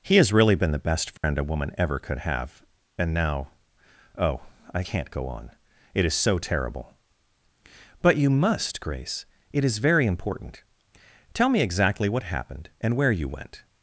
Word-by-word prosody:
He 195 - +3
has 180 - +8
really 110 -2 +7
been 90 -4 0
the 75 - -1
best 80 +2 -1
friend 75 -3 -3
a 75 - 0
woman 75 -1 -4
ever 75 -6 0
could - - -6
have, - - -5 0.3
and 85 -2 -1
now 75 -4 -1 0.7
Oh, - - 0 0.3
I 90 - -2
can't 90 - -5
go 65 - -6
on. 65 - -11 0.4
It - - +2
is - - +1
so - - +3
terrible." - - -5 1.1
"But 175 -3 +6
you 140 -2 +4
must, 135 +1 +1
Grace. 65 -1 -7 0.3
It 145 -1 +1
is 120 -6 +2
very 145 +3 +4
important. 90 -2 -5 0.7
Tell 240 +2 +4
me 235 -6 +4
exactly 100 +3 +2
what 125 +4 -1
happened - - -8
and 115 +2 0
where 135 -4 +4
you 75 -9 -3
went." 70 - -13
95 Hz, 175 wpm, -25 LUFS, -, 1.1 s, has